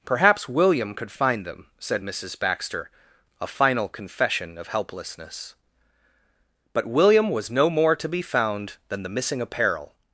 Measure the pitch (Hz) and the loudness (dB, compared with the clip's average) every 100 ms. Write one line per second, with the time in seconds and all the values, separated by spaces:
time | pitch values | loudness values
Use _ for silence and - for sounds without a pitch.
0 | - 123 196 202 - 127 190 151 104 101 | 0 4 4 4 0 4 4 4 -2 -6
1 | 110 - 131 117 87 - - _ - 107 | -10 0 0 0 -6 -12 -18 _ -4 -4
2 | 98 - 92 - 95 90 - 85 - _ | -4 -8 -10 -4 -2 -2 -6 -8 -8 _
3 | _ _ _ _ 95 - 135 123 101 - | _ _ _ _ -10 2 2 2 -4 -8
4 | 98 - 123 - 85 85 85 110 95 92 | -14 -2 -2 0 -6 -10 -4 -4 -4 -10
5 | - - 80 - - _ _ _ _ _ | -10 -12 -14 -14 -16 _ _ _ _ _
6 | _ _ _ _ _ _ _ 117 113 123 | _ _ _ _ _ _ _ -4 0 4
7 | 196 214 214 120 104 123 165 160 160 160 | 6 6 4 -2 -2 2 4 4 2 2
8 | 156 175 175 127 110 101 101 - _ 101 | -2 -6 0 0 2 -2 -6 -12 _ -8
9 | 92 110 - 135 117 - 110 82 73 _ | -4 -4 -2 -4 -4 0 0 0 -8 _
10 | _ | _